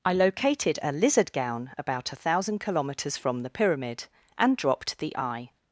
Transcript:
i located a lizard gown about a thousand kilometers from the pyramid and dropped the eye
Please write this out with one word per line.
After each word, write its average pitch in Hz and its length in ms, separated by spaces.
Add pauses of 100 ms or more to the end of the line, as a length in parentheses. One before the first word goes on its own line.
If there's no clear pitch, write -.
i 185 100
located 190 680
a 147 100
lizard 202 400
gown 123 440
about 131 380
a - 20
thousand 190 460
kilometers 143 580
from 123 240
the 127 80
pyramid 135 560 (320)
and 254 180
dropped - 440
the 156 180
eye 120 320 (220)